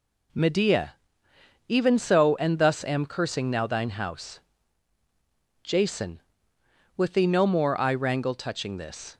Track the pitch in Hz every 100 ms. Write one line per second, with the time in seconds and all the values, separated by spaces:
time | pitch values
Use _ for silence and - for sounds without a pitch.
0 | _ _ _ 147 160 170 214 139 76 _
1 | _ _ _ _ _ _ - 247 247 247
2 | - 175 151 147 165 160 156 151 - 143
3 | 143 - 170 - 127 120 113 113 117 104
4 | 95 80 - - _ _ _ _ _ _
5 | _ _ _ _ _ _ - 175 202 -
6 | 95 82 _ _ _ _ _ _ _ -
7 | 180 190 180 180 196 175 143 135 131 131
8 | 135 131 127 123 127 - 101 95 78 -
9 | -